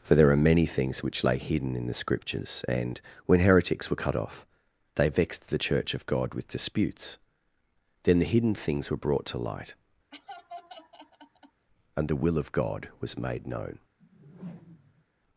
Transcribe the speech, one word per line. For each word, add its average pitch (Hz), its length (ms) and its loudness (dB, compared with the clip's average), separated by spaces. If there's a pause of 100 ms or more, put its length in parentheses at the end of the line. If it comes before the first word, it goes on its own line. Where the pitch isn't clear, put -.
For - 140 4
there 73 160 8
are 71 60 4
many 80 280 6
things 67 380 -2
which 65 200 -2
lay 64 140 2
hidden 65 380 -4
in 60 120 -6
the 60 60 -4
Scriptures, - 720 -4
and 62 320 -4 (280)
when 90 140 6
heretics 92 480 4
were - 60 0
cut 64 200 -2
off - 300 -8 (500)
they 73 120 4
vexed - 420 -2
the 73 80 -2
Church - 360 0
of 65 120 -8
God 64 280 -2
with 60 160 -10
disputes; - 680 -2 (840)
then 87 160 6
the 82 60 2
hidden 110 320 2
things 71 340 -4
were 73 80 -2
brought 71 300 0
to 67 100 -4
light, 52 380 -8 (2250)
and 76 120 -2
the 78 80 0
will 78 240 0
of 71 120 -6
God 52 380 -4 (120)
was - 180 -6
made 58 260 -6
known." 50 340 -8 (1600)